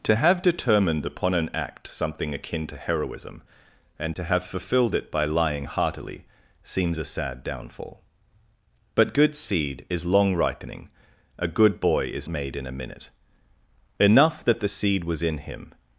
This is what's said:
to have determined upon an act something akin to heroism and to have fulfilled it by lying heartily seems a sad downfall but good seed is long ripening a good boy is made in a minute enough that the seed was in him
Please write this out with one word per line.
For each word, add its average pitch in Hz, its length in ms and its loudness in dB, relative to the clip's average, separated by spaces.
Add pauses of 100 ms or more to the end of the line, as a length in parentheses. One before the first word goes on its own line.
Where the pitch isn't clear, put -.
to 107 120 2
have 170 260 2
determined 101 640 2
upon 92 280 -2
an 82 200 0
act - 340 -8
something 78 460 -4
akin 78 340 -6
to 73 80 -10
heroism 69 680 -6 (560)
and 80 160 -4
to 87 80 -6
have 87 200 0
fulfilled 113 520 0
it - 160 -4
by 76 140 0
lying 78 400 0
heartily 67 600 -4 (380)
seems 85 340 0
a 76 80 -4
sad 65 380 -6
downfall - 580 -10 (920)
but 113 180 4
good 147 220 4
seed 71 540 0
is 85 160 -2
long 95 300 4
ripening 65 540 -2 (480)
a 90 100 -2
good 104 320 4
boy 78 280 2
is 69 200 -6
made 73 280 -6
in 67 100 -6
a 65 60 -8
minute 64 380 -10 (920)
enough 117 440 6
that - 160 2
the 104 80 0
seed 98 360 2
was 82 180 -2
in 80 160 0
him 64 340 -12 (280)